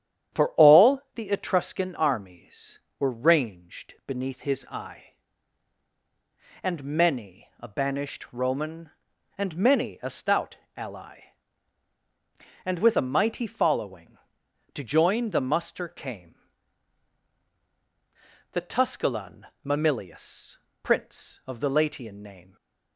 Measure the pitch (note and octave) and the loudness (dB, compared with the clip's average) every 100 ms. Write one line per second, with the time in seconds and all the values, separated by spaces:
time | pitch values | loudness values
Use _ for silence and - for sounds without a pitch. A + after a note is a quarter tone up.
0 | _ _ _ - D3 - D3+ D#3 A#3 C#4 | _ _ _ 0 0 8 10 12 10 4
1 | _ - G3+ G3 - F#3 - - F#3 - | _ -12 -4 -4 0 0 0 -4 -4 0
2 | D3+ A#2 F#2+ F2 - - - - _ _ | 0 0 -6 -20 -14 -10 -10 -12 _ _
3 | C3+ A2+ C#3 E3 A#2 F2+ F2 - - - | -2 2 4 4 2 -10 -16 -16 -16 -18
4 | - B2+ C3 C3 C#3+ C3+ - B2 F#2+ F2 | -8 -6 -6 -6 -4 -4 -4 -10 -12 -16
5 | - _ _ _ _ _ _ _ _ _ | -20 _ _ _ _ _ _ _ _ _
6 | _ _ _ _ - - F#3+ E3+ C3+ D3+ | _ _ _ _ -20 -6 -6 -4 -4 2
7 | E3+ B2+ G#2 F2+ - _ G#2 G2+ C#3 C#3 | 2 0 -10 -20 -20 _ -10 -2 -2 -2
8 | C#3+ - - A#2+ B2+ C3+ D#3 E3 D#3+ _ | -6 -8 -10 -2 -2 -2 -6 -10 -18 _
9 | _ _ _ - G3 D#3+ A3 C4+ D3 F#2 | _ _ _ -6 -6 2 2 2 0 -6
10 | C3 - - F#3+ F2 - _ - A2 G2 | -4 -2 0 0 -2 -14 _ -10 -10 -10
11 | E2 C#2 - _ _ _ _ _ _ _ | -14 -20 -20 _ _ _ _ _ _ _
12 | _ _ _ _ - - F#3 F3 A3 F3 | _ _ _ _ -20 -10 -6 2 4 4
13 | B2+ D3 A3 - A#3 - E3+ C3 G#2 F2+ | 0 0 0 -2 -8 0 0 0 -4 -14
14 | E2+ - _ _ _ _ _ - A#2+ D3+ | -20 -20 _ _ _ _ _ -12 0 2
15 | E3+ A3 A#3 D#3 C3 D#3+ - - F3 - | 4 0 -2 -2 0 -2 -2 -8 -10 -8
16 | C#3 G2+ F2 _ _ _ _ _ _ _ | -12 -12 -16 _ _ _ _ _ _ _
17 | _ _ _ _ _ _ _ _ _ _ | _ _ _ _ _ _ _ _ _ _
18 | _ _ - - _ F3 - - B3+ - | _ _ -20 -20 _ -8 -4 0 0 2
19 | C#3+ A2+ F#2+ F#2 G#2 _ C#3 D3 D#3 B2 | -2 -2 -10 -18 -20 _ -4 0 0 0
20 | F#2 - - - - - _ _ - A3 | -6 -10 -8 -6 -8 -12 _ _ 0 0
21 | - - - - - A#2+ C#3 C#3 D#3 - | 0 -10 -10 -10 -12 -4 0 0 0 -4
22 | A2+ G2+ G#2 F#2+ F#2 G2 _ _ _ | -12 -12 -14 -16 -20 _ _ _ _